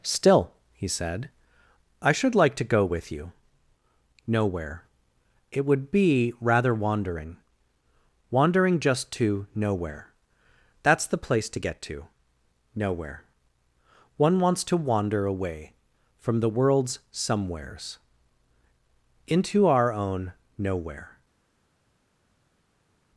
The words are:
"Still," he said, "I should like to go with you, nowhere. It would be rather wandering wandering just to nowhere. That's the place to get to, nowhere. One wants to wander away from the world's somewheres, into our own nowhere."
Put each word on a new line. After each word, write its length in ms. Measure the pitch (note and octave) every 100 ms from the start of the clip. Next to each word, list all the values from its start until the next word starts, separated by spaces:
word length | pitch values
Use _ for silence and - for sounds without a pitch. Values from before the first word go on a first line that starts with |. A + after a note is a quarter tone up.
"Still," 500 | - - F#3+ F3 E2+ _ _
he 140 | _ G2
said, 420 | - E2+ F#2 B2+ _ _ _ _ _ _ _
"I 100 | C#3+
should 240 | D#3 C4
like 200 | A3 D3+
to 200 | - A2+
go 80 | A2
with 280 | F#2+ E2+ -
you, 220 | D2 E2 _ _ _ _ _ _ _ _ _
nowhere. 640 | - A2+ G#2+ F2+ D2+ E2 _ _ _ _ _ _ _
It 120 | C#3
would 260 | C#3 C#3 C#3
be 420 | G3+ F#3+ C3 A#2+ -
rather 320 | A#2 A#2 B2+
wandering 640 | A2+ G#2 G#2+ F#2 E2+ D#2 F2 _ _ _ _ _ _ _ _ _
wandering 480 | B2 D#3 F#3 F#3 F3
just 320 | C#3 B2+ -
to 340 | - A2 G2+ G2+
nowhere. 600 | G#2+ G#2 F#2+ E2 D2+ - _ _ _ _ _ _ _
That's 220 | C#3+ D#3+
the 120 | - F3
place 320 | - A#2 -
to 100 | -
get 240 | F2+ -
to, 240 | - D2 D#2+ _ _ _ _ _ _ G#2+
nowhere. 500 | G2+ E2+ D2+ - _ _ _ _ _ _ _ _ _ -
One 200 | D3 F#3
wants 260 | F3+ F3+ -
to 100 | F3
wander 500 | C#3+ G#2+ G#2 G#2 G2
away 480 | F#2+ F#2 D#2 D2+ _ _ _ _ _
from 200 | - A2+
the 100 | A2+
world's 500 | A2 C3+ C#3 B2+ - _
somewheres, 880 | - - G#2+ F#2+ E2 C#2 - - - _ _ _ _ _ _ _ _ _ _ _ _ -
into 400 | E3 F#3+ G3+ F#3+
our 280 | C3 A#2+
own 400 | G#2+ G2 F#2 F#2 - _ -
nowhere." 640 | G2 F#2 D#2+ D2 - _ _ _ _ _ _ _ _ _ _ _ _ _ _ _ _ _ _ _ _